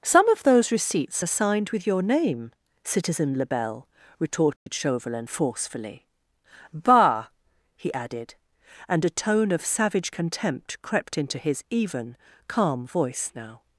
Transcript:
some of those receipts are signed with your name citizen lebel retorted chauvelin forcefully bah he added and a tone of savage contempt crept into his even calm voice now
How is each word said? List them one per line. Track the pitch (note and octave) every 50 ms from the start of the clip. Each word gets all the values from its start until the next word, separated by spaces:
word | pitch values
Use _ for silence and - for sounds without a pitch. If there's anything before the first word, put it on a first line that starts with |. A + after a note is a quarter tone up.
| -
some | - - E4+ G4+ A#4
of | A4 -
those | - C#4 B3+ A#3+ A3+ -
receipts | A#3 A3 - - - F3+ C3 - - -
are | F#3
signed | E3+ - - G#3+ G3+ G#3 G#3+ G#3 -
with | - F3+ F3
your | G#3+ F#3+ F#3 F#3
name | G3+ B3+ D#4+ E4+ A3+ C3+ A#2 A#2 A#2 _ _ _ _ _ _ _
citizen | - - G3+ - - D#3+ - D#3 C#3 C3+
lebel | C3 C3 - C3+ A#2+ A2+ A2 A2 A#2 - _ _ _ - - - _
retorted | E3 - - - D#3+ D3 - _ _ - -
chauvelin | - - D3 B2+ A#2+ - B2 A#2 A#2 A#2
forcefully | A2+ - - D#3+ B2+ A2 - - - - A#2+ A2 G#2 - - _ _ _ _ _ _ _ _ _ _ - - - -
bah | - D#3 - B3 B3 A#3+ G#3 D3+ A#2 A2 A2+ - _ _ _ _ _ _ _ _ _
he | _ - - -
added | C3 A#2+ A#2 - A#2 A#2 - - _ _ _ _ _ _ - - - -
and | - F3+ D#3+ D#3
a | E3+
tone | _ - - A3 G#3+ A3 A3 G3+
of | F3+ D#3 -
savage | - - - A3 G#3 - F#3+ E3+ -
contempt | - - E3+ E3 - - - F#3+ C3 - _ - - -
crept | - - A3+ - - - -
into | D#3+ C#3+ C3+ -
his | C#3 - D#3 C#3 - - _
even | A#3 A#3 A3 F3+ - B2+ A2+ A#2 B2 _ _ - - _ _ -
calm | - A#3 G#3 D#3+ C3+ B2+ B2
voice | B2+ - F3+ D3 B2 - - - - _
now | B2 A2+ A2 A2+ - _ _ _